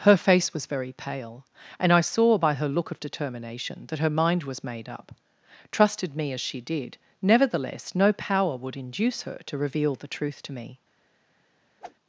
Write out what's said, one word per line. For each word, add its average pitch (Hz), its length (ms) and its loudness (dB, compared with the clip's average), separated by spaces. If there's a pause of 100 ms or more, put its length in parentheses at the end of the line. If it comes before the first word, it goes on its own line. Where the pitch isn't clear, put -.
Her 202 160 8
face 185 340 4
was 151 140 -8
very 131 280 -6
pale, 131 520 -10 (320)
and 175 160 4
I 175 80 6
saw 226 380 4
by 151 160 2
her 143 120 -2
look 143 220 -2
of 160 100 -8
determination 120 880 -8
that 156 100 -6
her 156 100 2
mind 160 360 2
was 135 180 -8
made 117 260 -8
up; - 220 -14 (600)
trusted 196 440 2
me 147 180 -2
as 127 80 -6
she - 180 -6
did, 127 380 -6 (240)
nevertheless 190 720 2
no 196 180 6
power 190 460 0
would 127 180 -8
induce 135 480 -4
her - 220 -10
to - 140 -8
reveal 143 380 0
the - 120 -14
truth - 360 -6
to 143 100 -12
me. 120 260 -12 (1300)